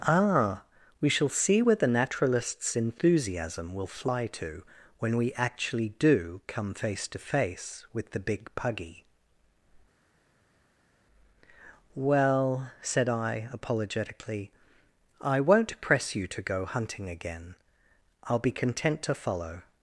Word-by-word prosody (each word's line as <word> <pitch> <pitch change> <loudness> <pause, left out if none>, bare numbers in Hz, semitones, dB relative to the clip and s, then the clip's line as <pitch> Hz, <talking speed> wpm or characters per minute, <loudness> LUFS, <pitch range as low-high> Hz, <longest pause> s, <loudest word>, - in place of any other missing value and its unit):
"Ah! 155 - +4 0.4
we 145 - +3
shall 145 0 +4
see 195 - +5
where 230 -2 +6
the - - +2
naturalist's 120 0 +1
enthusiasm 100 - +1
will 95 -1 -5
fly 125 0 -3
to 80 -6 -9 0.4
when 115 +1 0
we 120 +2 +1
actually 120 -2 -1
do 95 - +4
come 100 -4 -5
face 100 0 -3
to - - -9
face - - -3
with - - -7
the - - -4
big 110 +2 -5
puggy." 90 -8 -5 2.9
"Well," 135 -2 +3
said 125 -2 +2
I, 115 -1 -2
apologetically, 110 -4 -5 0.7
"I 135 -1 +2
won't 205 +9 +5
press 145 -5 +3
you 100 -3 -2
to - - -7
go 95 -1 -2
hunting 110 -5 -5
again; 85 +1 -10 0.7
I'll 120 0 0
be 130 -1 +1
content 150 +6 0
to 145 - 0
follow." 90 - -6
120 Hz, 120 wpm, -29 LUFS, 100-135 Hz, 2.9 s, where